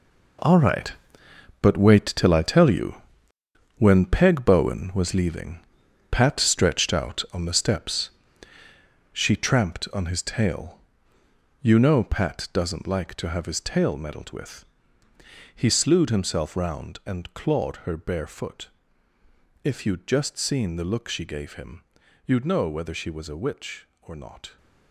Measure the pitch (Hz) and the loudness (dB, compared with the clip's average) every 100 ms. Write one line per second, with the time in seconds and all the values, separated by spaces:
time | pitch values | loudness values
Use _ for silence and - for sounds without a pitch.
0 | _ _ _ - 139 180 117 - - - | _ _ _ -4 4 6 6 2 -6 -14
1 | _ - - - - _ 104 95 101 104 | _ -20 -20 -20 -20 _ 2 6 8 8
2 | - - 101 82 82 170 160 90 50 - | 6 0 4 4 4 4 6 4 -4 -10
3 | _ _ _ _ _ _ _ _ 104 95 | _ _ _ _ _ _ _ _ 6 6
4 | 92 - 185 156 123 90 67 57 92 98 | 4 4 4 4 4 4 4 -4 -6 -4
5 | 90 95 87 80 - 85 _ _ _ _ | -2 0 -2 -4 -12 -16 _ _ _ _
6 | _ - 127 - - - 90 - - 85 | _ 2 2 2 -2 2 2 2 -2 -2
7 | 60 - - 90 87 - - 107 - - | -4 -10 -10 -8 -4 -2 0 -2 -4 -8
8 | - _ _ _ - - - _ _ _ | -8 _ _ _ -20 -20 -20 _ _ _
9 | _ - - 107 - 131 92 - - 101 | _ -6 -2 0 2 0 0 -6 -10 -8
10 | 85 90 - - 104 69 - - _ _ | -6 -6 -6 -2 -2 -2 -12 -20 _ _
11 | _ _ _ _ _ _ 117 113 131 147 | _ _ _ _ _ _ 4 6 6 2
12 | 101 - 90 - - 98 87 85 - 95 | 0 -2 -2 -4 -6 -4 -4 -6 -6 -6
13 | 87 - 85 87 82 80 - 180 160 71 | -6 -10 -6 -6 -6 -8 -4 -2 -2 -4
14 | 76 - - - - - _ _ _ _ | -10 -12 -14 -14 -16 -20 _ _ _ _
15 | _ _ - - - - 110 - - 180 | _ _ -20 -20 -20 -4 0 0 2 2
16 | 139 107 92 90 76 90 87 73 76 78 | 2 0 -2 -4 -4 -4 -6 -6 -12 -14
17 | - 90 85 - - 143 69 - - 82 | -10 -10 -10 -8 -4 -2 -4 -8 -8 -8
18 | - 85 76 - - - - _ _ _ | -6 -6 -8 -12 -14 -12 -20 _ _ _
19 | _ _ _ _ _ _ 147 127 110 90 | _ _ _ _ _ _ -6 -4 -4 -4
20 | - 131 147 - - 139 98 85 85 117 | -2 -2 -2 -8 -4 -4 -4 -4 -4 -6
21 | - - 82 73 73 - 64 76 _ _ | -6 -10 -10 -10 -12 -14 -18 -20 _ _
22 | _ _ - 127 143 185 87 76 82 82 | _ _ -2 -2 0 -2 -2 -4 -8 -8
23 | 87 78 76 76 127 - - - _ _ | -10 -10 -12 -8 -8 -8 -16 -18 _ _
24 | - 78 60 - - _ _ _ _ | -18 -16 -16 -18 -20 _ _ _ _